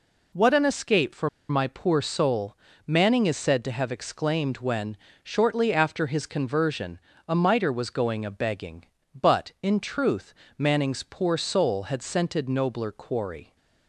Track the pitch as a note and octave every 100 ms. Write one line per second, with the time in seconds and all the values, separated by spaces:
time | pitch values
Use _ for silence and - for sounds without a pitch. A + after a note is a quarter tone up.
0 | _ _ _ E3+ A#3 C#4+ C#4+ - - G3
1 | C3+ - D3+ _ - C#3 C3+ - F#3 D#3
2 | - - D3 A#2 G#2 _ _ _ - D#3+
3 | G3 B3 G3 C#3+ - C3+ B2 A#2+ B2 B2
4 | - - D3+ D#3+ C#3 A#2+ B2 A2+ G#2 G#2
5 | - _ - - A3+ A#3 A#3 D#3 D#3 -
6 | D3+ D3+ - D3+ C3 D3 D#3+ - F#2 F2
7 | _ _ - E3+ F3 A#3 F3 A#2+ A#2+ -
8 | A#2 A2 G#2+ G2 A#2 G2+ F2 E2 _ _
9 | _ C3 F3 A2 - _ F#3+ G#3 - -
10 | C4 G#2 - _ - - D3 D3 C#3 B2+
11 | - - F3+ E3 - G3 D3+ G2 G2+ C3+
12 | - F3+ F3 E3 B2+ C3 C3 A#2 A2 -
13 | - A#2+ G2 D#2+ - _ _ _